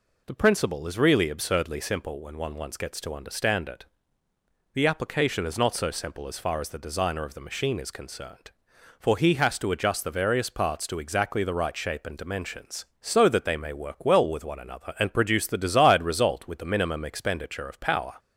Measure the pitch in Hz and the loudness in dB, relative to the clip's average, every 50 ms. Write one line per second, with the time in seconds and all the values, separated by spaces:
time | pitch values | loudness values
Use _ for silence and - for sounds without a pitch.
0 | _ _ _ _ _ - - - - 214 208 - - 101 80 71 76 85 90 104 | _ _ _ _ _ -14 -2 4 4 4 6 4 0 -2 -2 -4 -6 -6 0 4
1 | 139 165 156 110 87 76 76 80 - - 95 87 82 76 76 73 - - 104 87 | 6 6 6 6 4 2 0 -4 -2 2 2 2 2 0 -4 -6 -2 -4 -4 -4
2 | - 78 73 71 76 73 76 78 80 78 76 78 78 67 - - 87 78 - - | -4 -8 -10 -8 -10 -12 -8 -6 -6 -6 -6 -8 -10 -10 -8 -8 -8 -8 -8 -8
3 | - 82 76 71 69 - - - - 110 107 95 - - 62 - - _ _ _ | -8 -8 -8 -8 -10 -10 -6 -2 0 2 2 0 -2 -6 -12 -14 -18 _ _ _
4 | _ _ _ _ _ _ _ _ _ _ _ _ _ _ _ 135 143 156 156 - | _ _ _ _ _ _ _ _ _ _ _ _ _ _ _ 2 2 2 2 -2
5 | 123 - - 147 147 135 - - 85 80 78 117 120 117 - - 98 82 - - | -6 -4 0 0 0 2 0 -2 -4 -4 0 2 2 2 2 0 -4 -2 -4 -4
6 | - 82 - - 71 67 67 - - 90 82 78 73 - - 76 76 78 76 92 | -8 -8 -10 -10 -10 -10 -10 -4 -2 -2 -2 -2 -4 -6 -10 -10 -10 -6 -2 0
7 | 92 90 78 78 78 71 - 71 69 - - - 135 139 127 85 65 - - - | 0 0 0 -2 -6 -8 -10 -14 -12 -10 -6 -2 -2 -2 -2 -2 -6 -8 -10 -12
8 | 71 67 - - 67 - - _ _ - _ _ _ _ _ _ - - - _ | -14 -12 -12 -14 -14 -14 -14 _ _ -20 _ _ _ _ _ _ -20 -20 -20 _
9 | - - - - 160 170 165 127 143 120 - - - 101 90 80 - 104 98 - | 2 2 4 6 4 2 4 4 2 2 2 0 -2 -2 0 2 2 0 0 0
10 | - 87 80 90 92 104 117 127 120 - _ - 101 80 76 - - - 92 82 | -4 -4 0 0 2 2 2 0 -2 -4 _ -2 0 0 0 -4 -6 -6 -6 -6
11 | 76 76 90 101 104 - - 110 98 92 87 85 82 76 - - - 90 78 71 | -6 -2 0 0 0 0 0 -2 -2 0 0 0 -2 -2 -2 -4 -6 -4 -6 -6
12 | - 82 78 73 78 85 98 95 85 - - - - _ - - - _ _ _ | -8 -12 -12 -10 -8 -6 -4 -4 -4 -6 -10 -12 -14 _ -12 -12 -12 _ _ _
13 | - - - 226 233 180 117 95 - 90 82 76 76 76 73 71 73 71 71 _ | -10 0 4 4 6 6 4 2 0 0 -4 -2 -4 -8 -8 -8 -8 -10 -10 _
14 | - 139 180 190 113 80 80 73 - 73 73 67 62 64 65 67 - - - - | 2 4 4 4 4 2 -2 -6 -6 -8 -10 -10 -12 -14 -14 -12 -12 -12 -2 -2
15 | 107 98 _ 117 113 104 110 107 - - 120 98 92 90 90 127 151 143 101 85 | -2 0 _ 2 2 4 2 0 0 -2 -4 -2 -2 2 6 8 8 10 8 8
16 | 85 85 78 87 120 98 65 - - - 85 - 78 82 104 104 92 85 80 76 | 4 0 2 4 2 2 2 -2 -8 -12 -12 -8 -4 -2 0 0 0 0 -2 -4
17 | 76 73 - - - 104 92 78 73 - - - 69 67 - _ - - 160 - | -6 -8 -8 -4 -4 -4 -4 -4 -6 -10 -10 -10 -10 -10 -12 _ -2 0 0 0
18 | 64 64 - - _ _ _ | -2 -6 -14 -18 _ _ _